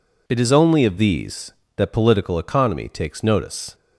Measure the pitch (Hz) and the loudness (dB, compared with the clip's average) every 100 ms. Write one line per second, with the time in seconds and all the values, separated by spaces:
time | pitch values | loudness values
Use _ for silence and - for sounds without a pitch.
0 | _ _ _ 120 120 139 165 160 117 90 | _ _ _ -2 4 4 4 4 2 2
1 | 107 76 50 - - _ _ - 98 - | 0 0 -6 -14 -18 _ _ -4 -4 2
2 | 110 101 - 85 - 139 127 76 55 - | 2 2 0 -6 -4 -2 -2 -4 -10 -8
3 | 78 - 110 101 - - - _ _ | -8 -4 0 0 -2 -12 -16 _ _